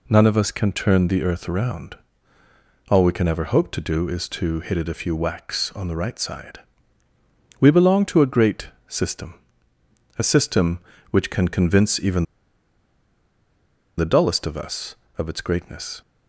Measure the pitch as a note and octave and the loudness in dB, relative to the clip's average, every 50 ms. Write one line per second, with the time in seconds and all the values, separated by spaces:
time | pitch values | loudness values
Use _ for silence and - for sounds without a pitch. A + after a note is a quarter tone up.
0 | _ - A2 G#2+ G#2+ A2 G#2 - G2 - - - A2+ G2+ - - - G#2+ F#2+ F#2 | _ 4 4 6 6 6 4 2 -2 -2 -2 -2 -2 -2 -2 0 2 2 4 4
1 | F#2 F2 G2 F2+ C2+ F2+ E2+ - - - F2 F#2+ A#2+ B2+ F#2+ E2 D2+ - - _ | 4 2 0 0 0 -2 -4 -4 -6 -6 -4 -4 -4 -4 -6 -8 -12 -16 -18 _
2 | _ _ _ _ _ _ _ _ _ _ _ _ _ _ _ _ _ - G2+ F#2+ | _ _ _ _ _ _ _ _ _ _ _ _ _ _ _ _ _ 2 4 4
3 | F2+ F2+ - - F2+ F2 D#2+ E2 D#2+ - A#2 D#3 F3 - - - D#2 - D#2+ D#2+ | 4 4 2 2 0 0 0 -2 -4 0 0 0 0 0 -8 -8 -4 -2 -2 -2
4 | F2 D2+ E2+ E2+ - - - - F#2 E2 D#2+ D#2+ D#2 - F#2 E2+ D#2+ E2+ D#2+ - | -2 -4 -4 -6 -8 -8 -6 -4 -4 -2 -2 -4 -4 -4 -4 -4 -2 -4 -8 -6
5 | - F2 E2 D#2+ E2 E2 E2 - _ - - - - - - - F#2+ F2 E2 D#2+ | -4 -4 -4 -2 -2 -4 -6 -8 _ -10 -6 -6 -6 -6 -6 -8 -6 -4 -4 -4
6 | F2 E2+ - - - - D2+ C#2 - - - - _ _ _ _ _ _ _ _ | -4 -6 -6 -6 -8 -8 -8 -12 -14 -18 -20 -20 _ _ _ _ _ _ _ _
7 | _ _ _ _ _ _ _ _ _ _ - _ C3 C#3+ D3+ F3 F3+ F#3 F#3+ G3+ | _ _ _ _ _ _ _ _ _ _ -2 _ 6 6 6 8 6 6 4 2
8 | G3+ - - E3+ C#3+ C3 - A#2+ A2+ G#2+ - - - - _ _ _ _ - - | 0 2 4 2 2 4 4 2 2 2 2 -2 -12 -18 _ _ _ _ -4 -4
9 | - - - - D#2 D#2 - _ _ _ _ _ _ _ _ _ _ _ _ _ | -4 -4 -4 -10 -12 -16 -16 _ _ _ _ _ _ _ _ _ _ _ _ _
10 | _ _ _ - A2+ - - D3 - - - G#2+ F2 E2+ F2 E2+ _ _ - - | _ _ _ -4 -2 2 2 2 2 2 0 0 2 2 -2 -4 _ _ -20 -20
11 | _ _ - G2 - - - - F2+ E2+ - - F2+ E2+ F#2 G2 G#2 G#2 - - | _ _ 0 0 0 0 -2 -2 -2 0 2 0 2 4 4 4 4 2 0 -2
12 | - G2 F2+ F2 E2+ _ _ _ _ _ _ _ _ _ _ _ _ _ _ _ | -2 -2 0 -2 -4 _ _ _ _ _ _ _ _ _ _ _ _ _ _ _
13 | _ _ _ _ _ _ _ _ _ _ _ _ _ _ _ _ _ _ _ - | _ _ _ _ _ _ _ _ _ _ _ _ _ _ _ _ _ _ _ -4
14 | D#2+ - - D3 F3+ A2 D#2+ - - - D#2 - - - - - - - - _ | 0 2 2 2 2 2 -2 -4 -6 -6 -8 -8 -10 -10 -10 -12 -12 -14 -16 _
15 | _ _ _ - E2+ D#2+ D#2+ - - - F2 F2 - - - - - - - - | _ _ _ -8 -8 -6 -8 -8 -2 -2 -2 -2 -2 -8 -16 -14 -12 -12 -12 -14
16 | _ _ _ _ _ | _ _ _ _ _